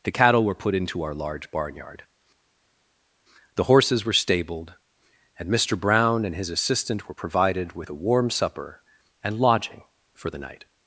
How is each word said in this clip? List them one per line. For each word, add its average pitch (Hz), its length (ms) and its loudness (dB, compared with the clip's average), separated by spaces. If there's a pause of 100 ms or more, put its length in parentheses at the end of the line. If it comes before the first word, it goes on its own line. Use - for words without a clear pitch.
The 104 80 -4
cattle 120 320 6
were 101 120 0
put - 180 -2
into 90 300 -2
our 76 100 -6
large 76 380 -8
barnyard, 76 520 -8 (1500)
the 95 80 2
horses 127 400 6
were 110 80 -2
stabled, 85 640 -2 (640)
and 85 120 -8
Mister 110 260 0
Brown 110 500 2
and 87 120 -4
his 92 140 -6
assistant - 580 -4
were - 80 -14
provided 92 560 0
with 80 180 -12
a 76 60 -10
warm 120 340 0
supper - 540 -4 (420)
and 107 160 -4
lodging 117 440 2 (280)
for - 160 -10
the 73 100 -8
night. - 280 -14 (200)